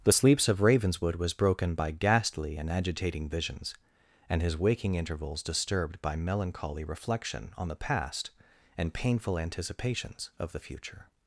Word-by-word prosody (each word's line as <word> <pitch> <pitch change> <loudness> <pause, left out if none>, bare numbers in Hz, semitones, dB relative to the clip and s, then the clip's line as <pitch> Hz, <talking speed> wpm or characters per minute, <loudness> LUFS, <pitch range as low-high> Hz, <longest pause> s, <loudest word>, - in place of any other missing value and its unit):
The - - +9
sleeps 140 +2 +9
of 105 -3 +3
Ravenswood 90 -7 +4
was 85 -1 -1
broken 90 -2 +2
by 80 -1 -1
ghastly 80 -4 +2
and 75 +2 -6
agitating 85 -3 -2
visions, 80 +1 -4 0.6
and 85 0 +1
his 85 -2 0
waking 100 +2 +2
intervals 80 -2 -4
disturbed 85 +1 -1
by 75 -1 -2
melancholy 85 -4 -3
reflection 115 +9 -5
on 90 - -4
the 75 - -5
past - - -3 0.5
and 85 -1 -3
painful 115 -8 0
anticipations 90 +9 -4
of - - -6
the - - -7
future. - - -13
85 Hz, 150 wpm, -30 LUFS, 80-100 Hz, 0.6 s, The